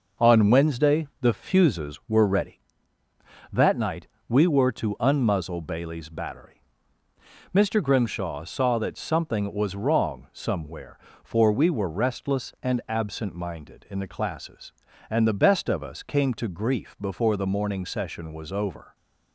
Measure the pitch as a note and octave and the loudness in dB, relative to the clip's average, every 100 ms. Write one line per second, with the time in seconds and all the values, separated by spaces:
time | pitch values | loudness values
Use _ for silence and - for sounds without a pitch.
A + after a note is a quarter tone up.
0 | _ _ A#2+ A2+ G#2 B2+ D3+ B2 D3 D#3 | _ _ 6 8 8 6 4 2 2 2
1 | D3+ _ B2 A2 - F#3 E3+ F2 D2 D2 | -2 _ 0 0 0 4 4 2 -6 -8
2 | - A2 G#2 F#2 D#2 _ _ _ _ _ | 0 2 4 2 -2 _ _ _ _ _
3 | _ _ _ - - G#2 D#3 D#3 G#2+ D#2+ | _ _ _ -20 -6 2 2 2 -2 -4
4 | - _ _ A#2+ F3 C#3+ B2+ - G#2+ G2+ | -12 _ _ 4 4 4 2 0 -4 0
5 | A#2+ D3 A#2 G2+ E2+ F2 D#2 E2+ E2+ E2+ | 2 2 2 2 -2 -6 -4 -6 -4 -8
6 | D#2 D#2+ D#2+ C2 - _ _ _ _ _ | -10 -8 -8 -10 -18 _ _ _ _ _
7 | _ _ _ - - F#3 G#3 G#3+ C3+ C3+ | _ _ _ -20 -2 0 2 0 2 2
8 | A2+ - F2+ D2 F#2 - B2+ A#2 G2+ F2 | 2 -2 -4 -6 -8 -2 0 0 -2 -6
9 | - D#3+ E3 G#2+ G2+ F#2+ G#2 G2 A#2+ D#3 | -2 -2 0 -2 -2 -2 -2 -2 0 0
10 | F2 C2 C2 - - F#2 D2+ D#2+ B1+ - | 0 -4 -16 -8 -4 -4 -4 -12 -14 -20
11 | - - _ A#2 A2 G#2+ E3+ C3 F#2 E2 | -20 -20 _ 2 4 4 0 0 -4 -2
12 | B2+ - - C3+ - _ B2+ B2 - A2+ | -2 -4 -4 -4 -4 _ -2 -2 -2 -4
13 | G#2+ - G#2 E2+ F2 E2 D2+ - - G2 | -4 -6 -6 -6 -8 -8 -12 -20 -10 -6
14 | F#2+ - G#2+ D#2+ - - - _ _ _ | -6 -4 -6 -6 -16 -18 -20 _ _ _
15 | - A2+ A2 G2+ E3 G3 - E2+ C2+ C#2+ | -4 2 2 4 2 2 -2 -4 -4 -12
16 | - C#3+ C3+ A#2+ A2 E2+ A2 C3 - _ | -4 -2 -2 -2 -6 -4 -2 -2 -6 _
17 | G2 F#2 A2+ G2+ F#2+ G2+ G#2 G2 F2+ - | -8 -2 0 0 -2 -2 -2 -4 -6 -6
18 | F#2 - D#2+ D#2 D#2 G2 G#2 D2 - _ | -6 -8 -10 -10 -6 -4 -4 -6 -18 _
19 | _ _ _ | _ _ _